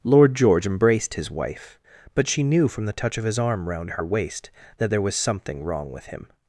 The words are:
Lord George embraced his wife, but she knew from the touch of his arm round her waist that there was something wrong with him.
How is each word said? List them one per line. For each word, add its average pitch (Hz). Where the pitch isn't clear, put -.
Lord 139
George 101
embraced 107
his 76
wife, -
but 135
she -
knew 147
from 107
the 104
touch -
of 113
his 110
arm 113
round 85
her 82
waist 90
that 110
there 107
was 98
something 92
wrong 73
with -
him. -